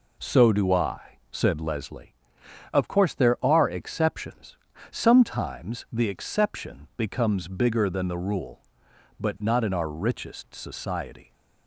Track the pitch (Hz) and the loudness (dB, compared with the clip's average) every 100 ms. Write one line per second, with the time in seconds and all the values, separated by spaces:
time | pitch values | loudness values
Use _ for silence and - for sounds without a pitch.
0 | _ _ - 131 120 104 95 90 73 57 | _ _ 0 6 6 6 2 2 0 -6
1 | - _ _ - 110 80 78 73 - 65 | -16 _ _ 0 0 0 -4 -6 -8 -16
2 | 57 _ _ _ - - - 147 - 202 | -18 _ _ _ -20 -20 -2 -2 2 2
3 | 185 - 120 120 135 160 120 90 - - | 2 4 2 4 2 2 2 -2 -10 -2
4 | 160 - 82 - - _ _ - - - | -2 -2 -14 -16 -20 _ _ -20 -18 0
5 | 226 247 233 123 76 123 85 123 - 113 | 6 6 6 0 -4 -6 -10 -10 -6 -2
6 | 110 98 - - 208 - - 58 71 - | -2 -2 -6 -2 -2 -2 -14 -16 -16 -6
7 | 113 - 113 98 87 92 120 113 101 92 | -4 0 0 0 -4 0 0 2 0 0
8 | 90 87 95 101 64 62 _ _ _ _ | -2 -2 -2 -4 -4 -14 _ _ _ _
9 | _ _ 107 104 107 120 110 92 80 78 | _ _ -6 -2 -2 0 0 -2 -4 -2
10 | 104 - - - - - - - 104 90 | -4 -4 -10 -14 -18 -16 -14 -10 -6 -6
11 | 67 64 - _ _ _ | -8 -14 -20 _ _ _